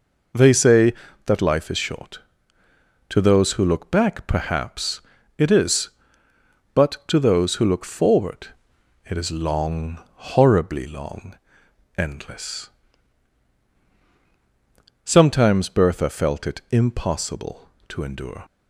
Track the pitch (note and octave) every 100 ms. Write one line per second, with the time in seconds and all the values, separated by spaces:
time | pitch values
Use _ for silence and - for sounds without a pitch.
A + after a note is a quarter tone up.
0 | _ _ _ A#2+ C3 B2 B2+ A#2 A2+ -
1 | - _ - G#2 F2 D#2 - F2+ - -
2 | - - _ _ _ _ _ _ _ _
3 | _ - G2 G2 F#2+ - F#2 E2 - F#3
4 | A3+ - - F2 - D#2 B1 - - -
5 | _ _ _ - D3+ G3+ E2+ - - _
6 | _ _ _ _ _ _ _ - C#3+ -
7 | - D#3+ C3 F2+ F2+ - G#2 F2+ - -
8 | F3+ G3+ G2 - - _ _ _ _ _
9 | - F2 E2+ E2 D#2+ D#2 D#2 D#2+ D#2+ E2
10 | _ _ - - C3+ F#2+ D#2 D2 C2 D2+
11 | C#2+ - - - _ _ _ _ _ -
12 | D#2+ C#2 - - - - - _ _ _
13 | _ _ _ _ _ _ _ _ _ _
14 | _ _ _ _ _ _ _ _ _ _
15 | - E3+ D#3 C#3 A2+ G2 F2+ - F2+ E2+
16 | D2 - D#2 C#2+ D2 - _ A#2 A#2+ -
17 | F#2+ D#2 - - - - _ _ _ -
18 | C#2+ C2+ C2 G1+ - _